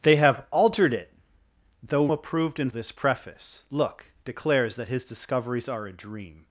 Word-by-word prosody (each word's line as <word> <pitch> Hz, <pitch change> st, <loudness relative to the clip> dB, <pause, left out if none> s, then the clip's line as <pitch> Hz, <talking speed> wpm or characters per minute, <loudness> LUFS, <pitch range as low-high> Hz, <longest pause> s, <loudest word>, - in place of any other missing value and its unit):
"They 155 Hz, 0 st, +9 dB
have 145 Hz, -4 st, +5 dB
altered 220 Hz, -, +5 dB
it! -, -, -10 dB, 0.7 s
Though 145 Hz, 0 st, +2 dB
Approved 160 Hz, 0 st, -2 dB
in 135 Hz, -3 st, 0 dB
this 115 Hz, -2 st, -8 dB
preface, -, -, -3 dB
look, -, -, -2 dB, 0.2 s
Declares 130 Hz, -8 st, 0 dB
that 120 Hz, -2 st, -8 dB
his 130 Hz, +1 st, -3 dB
discoveries 125 Hz, 0 st, -4 dB
are 105 Hz, -2 st, -6 dB
a 95 Hz, -, -15 dB
dream!" 100 Hz, -4 st, -14 dB
125 Hz, 155 wpm, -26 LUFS, 115-150 Hz, 0.7 s, They